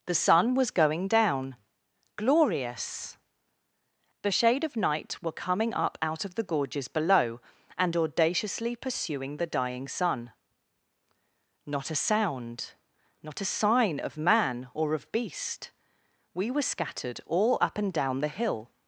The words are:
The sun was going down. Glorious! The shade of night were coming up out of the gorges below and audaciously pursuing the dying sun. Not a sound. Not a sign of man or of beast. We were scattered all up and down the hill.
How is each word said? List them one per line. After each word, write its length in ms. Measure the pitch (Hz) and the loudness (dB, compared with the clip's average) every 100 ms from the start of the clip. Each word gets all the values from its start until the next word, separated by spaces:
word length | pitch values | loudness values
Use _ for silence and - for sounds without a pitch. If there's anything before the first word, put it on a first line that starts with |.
| - | -2
The 80 | |
sun 400 | 170 - 170 226 | 0 4 6 6
was 160 | 254 254 | 2 2
going 360 | - 156 160 190 | 4 4 4 2
down. 480 | 226 208 139 135 127 _ _ _ _ _ | 4 4 2 -2 -10 _ _ _ _ _
Glorious! 1000 | - 220 320 277 156 123 123 - - - - _ _ _ _ _ _ _ _ _ _ | -2 4 4 4 2 -4 -6 -10 -10 -14 -16 _ _ _ _ _ _ _ _ _ _
The 80 | 202 | -2
shade 320 | 190 233 262 | 2 2 2
of 120 | 294 | 0
night 420 | 226 170 151 - - | 0 0 0 -6 -6
were 100 | 170 | -6
coming 420 | - - 185 226 | -4 -2 0 0
up 240 | - 165 - | 0 -2 -2
out 240 | 160 160 | -4 -4
of 100 | 190 | -6
the 80 | - | -6
gorges 440 | 202 156 139 147 131 | 0 0 0 -4 -2
below 520 | 160 165 190 120 117 - _ _ - | -2 4 4 4 -4 -14 _ _ 0
and 180 | 180 | 2
audaciously 800 | 170 160 160 160 185 208 - 233 | 2 0 4 2 2 -4 -4 -6
pursuing 600 | 240 262 - - 139 135 147 | -4 -6 -6 -4 -4 -4 -4
the 100 | 170 | -2
dying 400 | 143 123 127 135 | 0 0 -4 -8
sun. 440 | - 180 127 120 _ _ _ _ _ _ _ _ _ _ _ _ _ | -2 0 0 -6 _ _ _ _ _ _ _ _ _ _ _ _ _
Not 260 | - 143 - | -6 -6 -4
a 40 | |
sound. 800 | 156 - 214 196 135 117 117 - - _ _ _ _ | -6 -2 0 0 -2 -8 -10 -12 -14 _ _ _ _
Not 180 | 151 - | -12 -6
a 40 | |
sign 540 | - - 208 247 214 147 | -6 0 2 4 2 0
of 180 | 135 156 | -4 -2
man 520 | 160 220 151 120 127 | 2 2 2 -4 -8
or 220 | - 156 | -4 -2
of 160 | 151 - | -2 -2
beast. 600 | 233 220 - - - - _ _ _ _ _ _ | -4 -4 -8 -10 -10 -14 _ _ _ _ _ _
We 180 | 175 220 | -4 0
were 120 | 269 | 0
scattered 560 | - - 156 - 123 120 - | -2 -4 -6 -4 -6 -6 -2
all 320 | 170 220 254 | 2 2 2
up 160 | 170 - | 0 0
and 160 | 202 | -2
down 280 | 165 135 131 | 0 0 0
the 80 | 147 | -2
hill. 420 | 143 226 113 117 _ | -2 -2 -2 -8 _